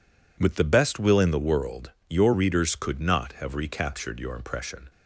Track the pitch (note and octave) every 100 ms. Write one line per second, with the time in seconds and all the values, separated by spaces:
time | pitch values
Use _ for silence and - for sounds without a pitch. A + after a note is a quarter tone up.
0 | _ _ _ _ F2+ - D#2 A#2+ C#3+ -
1 | G#2 G2+ F2+ D2+ D2 D2 B1+ B1 B1 _
2 | _ E2 A2 G2+ F#2+ F2 E2+ - D#2+ C#2
3 | E2 E2 - - C#2 C#2+ D2+ - C#2+ -
4 | A#1+ A#1 B1+ B1 B1+ B1+ - - C#2 _